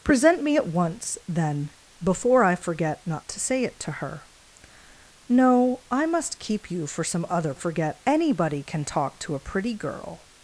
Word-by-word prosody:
"Present 315 +4 +6
me 295 +1 +2
at 295 - +2
once, 175 +5 -2
then, 150 -4 -2 0.3
before 245 +8 +5
I 180 -3 +5
forget 165 -4 -4
not 155 -3 -6
to - - -7
say 260 -1 +1
it - - -5
to - - -5
her." - - -9 1.0
"No; 250 0 +5
I 275 +5 +2
must 330 -2 -1
keep 210 -5 -5
you 170 -4 -4
for 165 +3 -4
some 170 +1 -2
other 170 -5 -1
forget: 160 +1 -4
anybody 245 - +2
can 150 -1 -5
talk 135 - -3
to 150 - -5
a - - -6
pretty 195 +10 -4
girl." 210 - -9
180 Hz, 175 wpm, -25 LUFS, 160-255 Hz, 1.0 s, Present